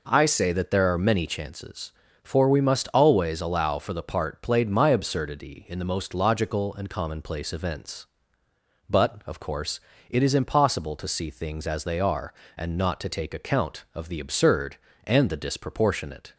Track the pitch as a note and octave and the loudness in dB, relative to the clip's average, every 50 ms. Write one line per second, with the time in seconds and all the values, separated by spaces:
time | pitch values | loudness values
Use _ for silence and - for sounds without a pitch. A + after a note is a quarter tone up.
0 | _ - A2+ C#3 D3+ D3+ - - G2 F2+ E2+ F#2 F2+ - - G2 F#2+ F2+ F2 E2+ | _ 2 4 4 4 4 2 2 2 2 2 0 0 2 2 4 4 4 2 2
1 | F#2 A2 A2 F#2 E2 - - - D#2 C#2 - - - - - - - - _ _ | 2 2 2 2 0 -4 -6 -8 -8 -10 -12 -14 -16 -14 -14 -14 -16 -16 _ _
2 | _ _ _ _ _ - - C3+ C3+ C3+ C#3 C#3 C#3 C3+ C3 B2+ - - - C3 | _ _ _ _ _ 0 2 4 4 6 6 4 4 4 2 0 -2 2 4 6
3 | D3 D#3 B2+ F#2+ F2 D#2+ D#2+ E2 E2+ E2+ F2 E2 D#2+ D#2 D2 C#2+ - - F#2 E2 | 8 8 6 6 4 0 -2 -2 -2 -2 0 0 0 0 -2 -4 -6 -6 -6 -6
4 | - - - F#2 D#2+ D#2 - _ - - A#2+ A#2+ A#2+ G#2 G2 A2 C#3 D#3 C3+ G2+ | -6 -4 -2 -2 -2 -2 -6 _ -2 0 2 2 2 2 2 4 4 4 4 2
5 | F2+ - - F2+ D#2 C#2+ D2 D2 - D2+ C#2 - - - F2 F2+ F2 F2+ F2+ G2 | 0 -4 -4 -4 -4 -4 -8 -10 -12 -14 -16 -16 -14 -10 -6 -4 -2 -2 -2 -4
6 | F#2 - - F2+ F#2+ G#2+ A2+ G#2+ A2+ - - G2+ G2+ G2+ - G#2 G2 G2 - - | -4 -6 -2 0 2 2 2 2 0 -2 0 -2 -2 -4 -6 -8 -10 -8 -4 -4
7 | E2+ D#2+ D#2 D#2 - - E2 D2 D2 - - D#2+ E2+ F2 D2+ - - - - - | -4 -4 -4 -8 -6 -6 -8 -6 -6 -8 -8 -4 -4 -4 -4 -6 -10 -14 -16 -16
8 | - _ _ _ _ _ _ _ _ _ _ _ _ _ _ _ _ - - G2 | -16 _ _ _ _ _ _ _ _ _ _ _ _ _ _ _ _ 2 4 4
9 | G#2 - - G#2 _ - - - - - - D2 D2+ - - - _ _ _ - | 4 4 0 -8 _ -12 -12 -8 -6 -6 -4 -4 -4 -6 -8 -10 _ _ _ -20
10 | _ _ - B2 C#3 C3+ C3+ C#3 B2+ - - D3 C#3+ B2+ - - D#2 D#2 D2+ - | _ _ 0 2 2 4 4 2 0 2 4 4 4 4 2 -2 -4 -6 -8 -6
11 | - - - - E2+ D#2 - - E2 D#2 D2+ D#2 D#2 D#2+ D#2 D2+ - F2 E2+ F2 | -6 -6 -6 -6 -6 -8 -6 -6 -6 -6 -6 -6 -4 -4 -4 -4 -4 -4 -2 0
12 | F#2+ G2 D#2+ C#2+ - - _ - - - _ - E2+ F2 E2 F2 F#2+ F2+ E2 - | 0 0 0 -2 -6 -10 _ -20 -20 -20 _ -8 -6 -4 -2 0 0 0 0 -2
13 | - F2+ - - D#2+ - - D2+ - - C#3 C3 E2+ D2+ - - - _ _ - | -6 -6 -4 -6 -6 -6 -8 -10 -4 0 0 0 0 -2 -6 -14 -20 _ _ -10
14 | E2+ E2+ F2 D#2 C#2 C#2 - - - D#3 G#2+ D2+ C#2 C#2 - _ _ _ _ _ | -8 -6 -6 -8 -6 -6 -2 4 4 4 4 4 0 -8 -10 _ _ _ _ _
15 | _ - A2+ C#3 C#3 G2 E2 D2 D2 C#2 - - - - - - A2 G#2 - - | _ 2 2 4 4 2 0 -4 -4 -6 -8 -6 -10 -10 -2 0 2 2 2 -2
16 | - C#2+ - - - - _ | -6 -10 -12 -14 -18 -20 _